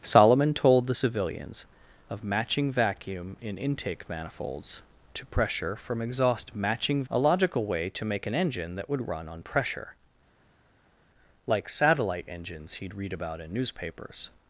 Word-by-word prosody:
Solomon 130 +8 +9
told 130 -4 +6
the 130 - +1
civilians 115 -5 -1 0.4
of 100 - -8
matching 110 +7 0
vacuum 95 -5 -1
in 105 -4 -7
intake 140 +1 -4
manifolds - - -7 0.3
to - - -6
pressure - - 0
from 120 -2 -5
exhaust 125 0 +1
matching. 110 +7 0
A - - +2
logical 150 - +3
way 85 -2 -2
to - - -2
make 105 -2 -3
an - - -2
engine 95 - -1
that 100 - -8
would 135 -5 -2
run 80 -2 -6
on 85 0 -12
pressure, - - -1 1.6
like - - 0
satellite 125 - +3
engines 85 -2 -6
he'd 95 +1 -7
read 100 -1 -7
about 80 -2 -6
in 85 +3 -12
newspapers. 125 - -5
110 Hz, 145 wpm, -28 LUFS, 95-130 Hz, 1.6 s, Solomon